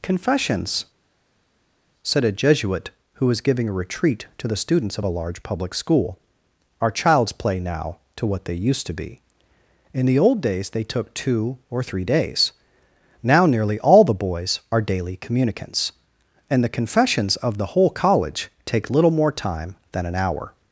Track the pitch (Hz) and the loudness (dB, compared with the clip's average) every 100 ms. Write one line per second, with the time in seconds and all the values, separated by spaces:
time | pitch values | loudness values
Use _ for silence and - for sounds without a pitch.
0 | - 185 - 269 - 104 87 - - _ | -2 -2 0 -2 0 -2 -2 -6 -8 _
1 | _ _ _ _ _ _ _ _ _ _ | _ _ _ _ _ _ _ _ _ _
2 | - 147 117 98 135 151 101 90 - _ | -2 0 0 0 2 2 2 -4 -6 _
3 | _ _ 127 113 - 123 113 95 87 - | _ _ 0 2 0 0 -2 -4 -6 -2
4 | 170 110 - - 120 104 - 170 107 - | -2 -2 -10 -8 -4 -4 0 0 0 -4
5 | 98 87 85 87 - 90 90 - - 156 | -4 -4 -6 -8 -8 -6 -4 -6 0 0
6 | 85 - _ _ _ _ _ _ 113 - | 0 -8 _ _ _ _ _ _ -2 2
7 | 170 147 113 - 110 92 87 82 80 - | 2 4 2 -2 -2 -2 -4 -6 -8 -12
8 | _ - 110 95 - 87 110 139 - 82 | _ -6 -4 -4 -4 -2 -2 -2 -4 -8
9 | - 120 _ _ _ _ _ _ _ 131 | -10 -14 _ _ _ _ _ _ _ -2
10 | 127 131 202 240 120 92 95 113 110 123 | 2 4 4 2 0 -2 -4 -6 -4 -4
11 | 107 - - 117 113 131 _ 123 127 95 | -6 -6 -2 0 -2 -6 _ -8 -4 -4
12 | 92 151 85 - - _ _ _ _ _ | 0 0 0 0 -2 _ _ _ _ _
13 | _ _ 113 151 180 117 107 104 143 190 | _ _ 4 6 6 4 0 0 6 8
14 | 185 95 98 85 90 - _ 113 107 92 | 8 2 -2 -2 -4 -6 _ -2 0 -2
15 | 87 92 - 120 123 - - - - _ | -4 -10 -4 0 0 -2 -6 -6 -6 _
16 | _ _ _ _ _ 131 120 - 113 220 | _ _ _ _ _ 2 2 -2 0 2
17 | 247 - 101 - 123 104 98 180 185 - | 2 0 -2 -2 -2 -2 -2 2 2 4
18 | 185 170 78 - - _ - 117 - 135 | 2 2 0 -6 -12 _ -4 -4 0 2
19 | 165 160 151 - 98 80 82 90 _ 92 | 4 4 0 -2 -6 -6 -8 -12 _ -6
20 | 87 90 95 73 - _ _ | -4 -2 -2 -4 -8 _ _